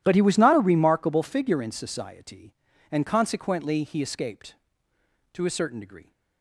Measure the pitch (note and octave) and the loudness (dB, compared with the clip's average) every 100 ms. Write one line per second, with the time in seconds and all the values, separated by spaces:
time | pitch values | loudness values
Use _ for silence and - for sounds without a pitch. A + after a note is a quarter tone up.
0 | - F#3+ G3+ G3+ A#3 D#4+ F#3 E3 D#3 D#3+ | 4 4 4 6 6 6 4 4 4 2
1 | E3 D#3 D#3 C4+ C4+ D#3 A2+ - - - | 0 -2 -2 -4 -2 -2 -4 -10 -10 -10
2 | G2 F#2 - F#2+ - _ _ _ _ D3+ | -12 -16 -20 -20 -20 _ _ _ _ -4
3 | C#3+ A3 A3 G#3+ - F3+ C#3+ D3+ D3 D#3+ | 0 0 0 -4 -4 -4 -2 -4 -2 -4
4 | C3+ - B2+ G2 - _ _ _ _ _ | -6 -6 -8 -10 -20 _ _ _ _ _
5 | _ _ _ - F3 - E3 A#2 G2 F#2 | _ _ _ -6 -4 -2 -6 -6 -14 -18
6 | - _ _ _ | -20 _ _ _